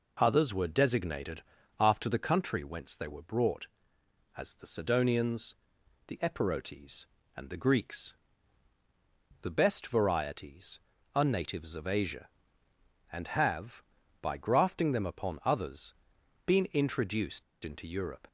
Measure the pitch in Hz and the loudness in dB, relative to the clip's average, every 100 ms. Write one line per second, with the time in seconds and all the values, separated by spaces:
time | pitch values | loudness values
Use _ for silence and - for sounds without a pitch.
0 | _ - 117 127 147 95 87 80 139 117 | _ 2 4 6 2 0 0 2 4 2
1 | 85 73 76 80 _ _ _ _ 110 107 | -2 -6 -6 -10 _ _ _ _ 4 4
2 | 117 117 - 175 - 85 71 82 76 - | 2 0 2 2 2 -4 -4 -8 -6 -6
3 | 76 73 78 113 117 - - _ _ _ | -6 -8 -4 0 2 0 -12 _ _ _
4 | _ _ _ - 67 - - - 82 123 | _ _ _ -8 -8 -6 -6 -4 2 4
5 | 123 120 117 117 - - _ _ _ _ | 4 4 2 -2 -6 -12 _ _ _ _
6 | - - 165 - 104 73 - - 71 - | -14 -6 -4 0 0 0 -4 -12 -8 -10
7 | - _ _ - 67 87 131 135 - - | -10 _ _ -14 -10 -2 2 2 2 -6
8 | - - _ _ _ _ _ _ _ _ | -6 -8 _ _ _ _ _ _ _ _
9 | _ _ _ - 95 82 196 - - 117 | _ _ _ -10 -4 2 2 2 0 2
10 | 101 85 71 73 73 69 - - _ _ | 4 2 -2 -8 -14 -12 -12 -12 _ _
11 | _ 139 147 101 78 87 80 82 76 101 | _ 0 2 2 -2 -6 -8 -6 0 0
12 | 92 67 - _ _ _ _ _ _ _ | 0 -4 -14 _ _ _ _ _ _ _
13 | _ 82 87 - 143 80 113 - _ _ | _ -10 -6 0 0 0 -10 -16 _ _
14 | _ _ 80 71 104 127 180 - 160 123 | _ _ -4 -4 2 4 4 2 0 0
15 | 92 - 95 78 117 135 78 69 - _ | -2 -4 -6 -2 -2 0 -2 -8 -12 _
16 | _ _ _ _ - 190 180 147 143 - | _ _ _ _ 2 2 4 0 0 0
17 | 98 107 92 - _ _ 82 73 85 90 | 0 -2 -2 -6 _ _ -10 -10 -6 -4
18 | 90 65 - | -6 -8 -16